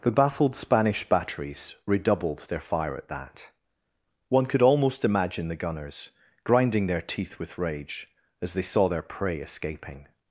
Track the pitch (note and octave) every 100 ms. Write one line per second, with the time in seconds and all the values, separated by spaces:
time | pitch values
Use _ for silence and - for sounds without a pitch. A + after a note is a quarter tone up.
0 | B2+ A2+ C#3 - C#3+ - - A2+ A2 G2+
1 | - F#2 - - C#2+ C#2 - - - G2+
2 | G#2 G2 E2+ D2+ - E2 - E2 D#2 C2
3 | - C#2 C2 - - _ _ _ _ _
4 | _ _ _ C3 B2+ C3 B2 D3 C3+ -
5 | A#2+ G2+ F2+ - E2 E2 F2 D#2+ D2 -
6 | - _ _ _ - B2 B2+ G#2+ F#2+ E2+
7 | - - F2+ - E2 - E2+ D2+ C#2+ -
8 | - _ _ _ F#2 F#2 F#2+ A2 F#2 E2+
9 | - - G2 D#2+ C#2 - D#2 D#2 - C#2
10 | C#2+ _ _